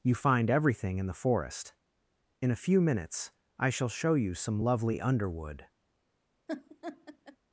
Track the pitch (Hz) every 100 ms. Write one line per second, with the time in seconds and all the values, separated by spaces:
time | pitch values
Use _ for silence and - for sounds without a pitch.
0 | 123 120 143 123 113 139 151 113 98 92
1 | 95 - 127 110 65 - - _ _ _
2 | _ _ _ _ 127 113 - 190 170 113
3 | 80 - - _ _ - 131 120 123 -
4 | 160 156 101 87 - 107 117 123 113 113
5 | 113 127 98 82 78 73 - _ _ _
6 | _ _ _ _ - 294 _ 302 330 285
7 | - 294 - 277 _